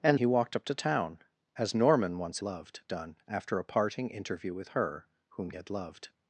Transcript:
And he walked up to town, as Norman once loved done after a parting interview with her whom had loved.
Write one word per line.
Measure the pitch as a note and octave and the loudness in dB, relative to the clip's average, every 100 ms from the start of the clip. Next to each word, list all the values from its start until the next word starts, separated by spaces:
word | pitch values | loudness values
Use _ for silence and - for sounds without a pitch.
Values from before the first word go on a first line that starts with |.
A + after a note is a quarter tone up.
And | D#3 | 6
he | C#3+ B2 | 6 4
walked | B2 A#2 A2+ | 4 2 -2
up | - | -4
to | |
town, | C#3 D#3 D3 E2 F2 _ _ _ - | -4 0 0 -2 -8 _ _ _ -4
as | A2 | -2
Norman | A2+ B2 D3+ F#2 F2 | 4 6 6 4 -2
once | E2+ - | -6 -6
loved | G2+ F2+ D#2+ - - | -6 -8 -12 -18 -8
done | F2+ E2 E2 - | -8 -8 -14 -6
after | G2+ - G2 | -6 -2 -2
a | |
parting | - A2+ G#2 - B2+ | 2 2 2 -2 -6
interview | G#2+ G2 F2 F#2+ | -6 -6 -4 -4
with | F2+ G2+ | -6 -4
her | C3 F2+ D2 _ _ _ | -2 -2 -4 _ _ _
whom | - F2+ | -10 -8
had | E2+ - | -10 -8
loved. | G2 F2 - - _ | -8 -8 -14 -20 _